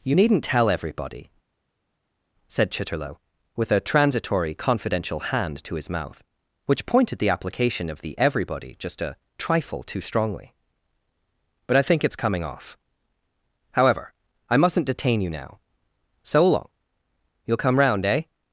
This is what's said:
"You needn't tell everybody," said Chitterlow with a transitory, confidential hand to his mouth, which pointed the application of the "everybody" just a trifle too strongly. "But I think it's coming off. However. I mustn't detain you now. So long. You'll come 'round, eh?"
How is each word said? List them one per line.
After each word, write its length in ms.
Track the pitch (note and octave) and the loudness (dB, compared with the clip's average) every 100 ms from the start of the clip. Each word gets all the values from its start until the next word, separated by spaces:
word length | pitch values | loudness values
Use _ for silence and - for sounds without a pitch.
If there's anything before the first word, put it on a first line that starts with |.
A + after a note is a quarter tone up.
"You 120 | B2+ | 2
needn't 320 | D#3 A3 F#3+ - | 4 4 2 2
tell 240 | B2 A2+ | 2 2
everybody," 600 | F2 D#2+ D2+ C#2 B1 D#2 _ _ _ _ _ _ _ _ _ _ _ _ | 2 -4 -6 -8 -10 -16 _ _ _ _ _ _ _ _ _ _ _ _
said 240 | - G#2+ | -2 0
Chitterlow 480 | - G2+ D#2+ C#2+ D2 _ _ _ - | -2 -6 -6 -8 -12 _ _ _ -6
with 140 | A2+ | 2
a 100 | G2+ | 2
transitory, 720 | - D3+ C#3+ B2 - G2 D#2+ | 4 4 4 2 -2 -2 -2
confidential 680 | D#2 - A#2 G2+ F2+ - D#2 - | -2 -2 -2 -2 -4 -4 -6 -4
hand 320 | B2+ F2 C#2+ | -4 -4 -6
to 140 | - E2 | -8 -8
his 120 | D2+ | -4
mouth, 360 | E2+ C#2+ - _ _ _ _ - | -6 -6 -14 _ _ _ _ -2
which 200 | C#3 - | -2 2
pointed 340 | B3 B3+ G#2+ | 0 0 0
the 100 | G#2 | 0
application 580 | F2 F#2 - B2 - E2 | 0 -4 -2 -2 0 -6
of 120 | D2+ | -6
the 180 | D#2+ - | -10 0
"everybody" 560 | C#3 C3 F2 D2 B1+ - | 0 0 -4 -6 -10 -10
just 200 | F2 - | -8 -6
a 160 | D2+ C#2 _ - | -8 -8 _ -12
trifle 460 | - E3 - C2 | -2 -2 -2 -10
too 160 | - F#2+ | -8 -8
strongly. 540 | - A2+ A2 F2 - _ _ _ _ _ _ _ _ _ _ _ - | -2 -2 -2 -4 -12 _ _ _ _ _ _ _ _ _ _ _ 0
"But 100 | B2+ | 2
I 60 | |
think 220 | - D#3+ | 4 2
it's 200 | D3 - | 2 -2
coming 200 | A2+ F#2 | -2 -2
off. 320 | D#2 C2+ - - _ _ _ _ _ _ _ _ _ | -4 -10 -18 -20 _ _ _ _ _ _ _ _ _
However. 400 | - C3 F2 - _ _ _ _ | 2 4 2 -6 _ _ _ _
I 80 | B2 | 2
mustn't 280 | F3 F3+ C3+ | 4 2 0
detain 360 | B2+ C3 A2+ | -2 0 0
you 80 | F2+ | 0
now. 280 | D#2 C2+ - _ _ _ _ _ _ | -4 -10 -20 _ _ _ _ _ _
So 240 | - D3+ F3+ | 0 4 4
long. 200 | G#2+ - _ _ _ _ _ _ _ | 4 -2 _ _ _ _ _ _ _
You'll 200 | - A2+ | -4 0
come 140 | C3+ C3 | 2 4
'round, 280 | C#3 G2+ G2 | 4 2 0
eh?" 180 | B2+ - _ _ | 0 -4 _ _